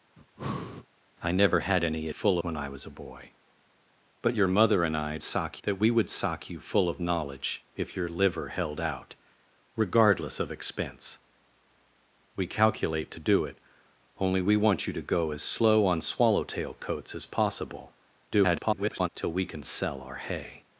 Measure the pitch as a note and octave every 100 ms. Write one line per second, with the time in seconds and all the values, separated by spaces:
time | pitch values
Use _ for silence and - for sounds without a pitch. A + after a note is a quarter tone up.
0 | _ - - - - - - - - _
1 | _ _ E2+ F#2 G2+ E2+ G2+ F#2 E2 D#2+
2 | D#2 - G#2+ F2 E2+ D#2 C#2+ C#2 D#2 C#2+
3 | C#2 C2 - _ _ _ _ _ _ _
4 | _ _ A#2 A2+ F#2 F#2+ A2 G2 E2 D#2
5 | D2+ D#2 - G2 D#2+ - - G2 A2+ A#2
6 | F#2 - F#2 E2 - E2+ - G#2+ F2 D#2
7 | F2 E2+ D2 C2+ - - _ - F2 F#2
8 | F2 E2+ G2 E2+ C#2+ - D#2+ D2 E2 C#2
9 | - - _ _ _ _ _ - G2+ A#2
10 | G#2+ F2 D2 - D#2 D#2 - - D#2 -
11 | - - _ _ _ _ _ _ _ _
12 | _ _ _ - F2+ - A2 G#2+ E2+ D#2+
13 | D#2 E2 F#2 G2 D2 - _ _ _ _
14 | _ - F#2+ F#2 F#2 G#2+ G#2+ F#2 - E2+
15 | D2 F2+ D#2+ D2+ - - A2+ A2 G2 E2
16 | - - A#2 F#2+ D2+ - D2 C2 - D#2
17 | - D#2+ - - G#2 - C2+ C#2+ - _
18 | _ _ _ G#2 F#2 E2+ - G#2 G2+ -
19 | F2 - F2+ E2+ F2+ D#2 - - F2 C#2
20 | C2 C2 - E2+ C#2+ - _